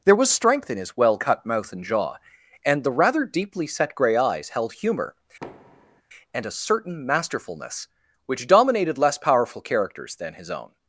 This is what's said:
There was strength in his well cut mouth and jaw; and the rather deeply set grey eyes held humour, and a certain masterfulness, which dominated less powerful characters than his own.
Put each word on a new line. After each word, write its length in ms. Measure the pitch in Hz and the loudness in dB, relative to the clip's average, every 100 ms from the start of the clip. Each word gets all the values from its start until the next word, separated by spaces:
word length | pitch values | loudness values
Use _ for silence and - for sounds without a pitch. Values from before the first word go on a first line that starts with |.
There 120 | - | 6
was 160 | 208 262 | 6 4
strength 380 | - 233 285 - | 4 2 2 -2
in 80 | 104 | -8
his 200 | 92 - | -8 2
well 200 | 117 | 4
cut 300 | 104 - 117 | 4 0 0
mouth 280 | 110 113 101 | 0 -4 -4
and 100 | 92 | -12
jaw; 320 | 90 110 80 - _ _ _ _ 139 | -4 -2 -2 -8 _ _ _ _ 0
and 180 | 147 | 0
the 80 | 135 | 0
rather 340 | 127 190 302 277 | 2 2 2 -2
deeply 400 | 170 202 185 147 | -4 -4 -6 -8
set 280 | - 151 - | -2 -4 2
grey 200 | 120 113 | 2 4
eyes 340 | 127 85 73 | 0 -2 -6
held 240 | 123 113 | -4 -4
humour, 420 | - 214 165 - _ _ - - - - _ _ _ _ - _ | -4 -4 -2 -6 _ _ -16 -16 -16 -20 _ _ _ _ -20 _
and 120 | 123 104 | -8 -8
a 60 | |
certain 540 | - - 220 180 165 127 | -10 -2 -2 -2 -8 -2
masterfulness, 800 | 151 165 120 - 80 62 - - _ _ _ - | -2 -2 -8 -8 -12 -12 -14 -16 _ _ _ -8
which 200 | 131 123 | -8 4
dominated 500 | 196 269 226 165 135 | 6 6 0 -2 0
less 200 | 143 - | 0 0
powerful 440 | 156 123 117 104 | 2 2 2 -6
characters 540 | - 117 98 - 64 - | -2 -2 -2 -6 -16 -10
than 180 | 82 | -12
his 160 | 82 85 | -12 -10
own. 200 | 73 53 _ | -10 -12 _